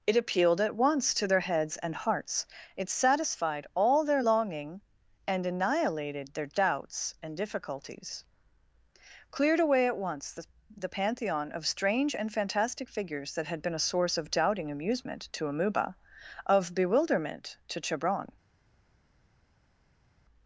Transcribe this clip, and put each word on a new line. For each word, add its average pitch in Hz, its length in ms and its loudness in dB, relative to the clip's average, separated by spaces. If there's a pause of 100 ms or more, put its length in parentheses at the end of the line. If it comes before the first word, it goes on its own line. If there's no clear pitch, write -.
It 214 100 4
appealed 175 420 4
at 208 140 0
once 262 400 2
to 208 140 0
their 190 180 4
heads 156 320 0
and 165 180 -4
hearts. - 520 -2 (280)
It 185 140 -4
satisfied 254 840 0
all 254 280 4
their 285 200 2
longing 202 580 0 (480)
and 185 180 0
annihilated 180 920 -2
their 151 120 -4
doubts - 760 0
and 156 140 -8
difficulties; - 880 -8 (1080)
cleared 311 280 4
away 269 280 4
at 247 100 0
once 170 340 -4
the - 160 -12 (260)
the 180 140 -8
pantheon 190 640 -2
of 165 160 -6
strange 254 480 0
and 214 180 -4
fantastic 214 540 -2
figures 151 480 -6
that 156 120 -2
had 160 140 -4
been 170 140 -2
a - 140 -2
source 180 280 2
of 156 140 -4
doubting 170 400 0
amusement 160 600 -4
to 151 160 -4
Amuba, 175 480 -2 (500)
of 190 260 4
bewilderment 185 840 0 (100)
to - 140 -6
Chebron. 165 500 -2 (2250)